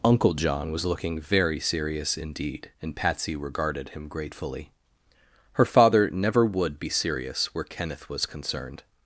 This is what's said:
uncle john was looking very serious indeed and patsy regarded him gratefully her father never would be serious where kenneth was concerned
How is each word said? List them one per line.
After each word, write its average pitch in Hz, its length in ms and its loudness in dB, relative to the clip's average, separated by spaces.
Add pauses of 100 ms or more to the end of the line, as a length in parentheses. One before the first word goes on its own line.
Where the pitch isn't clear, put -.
uncle 120 300 6
john 76 380 0
was 80 120 -2
looking 85 380 -2
very 82 380 2
serious 78 580 -2
indeed 73 540 -6 (100)
and 80 140 -6
patsy 85 400 -2
regarded 71 540 -4
him 76 180 -10
gratefully 73 640 -8 (840)
her 123 120 6
father 110 440 6
never 110 340 2
would 90 360 0
be - 100 -6
serious 65 640 -4
where 80 120 -4
kenneth - 440 -8
was 71 160 -4
concerned 69 560 -8 (240)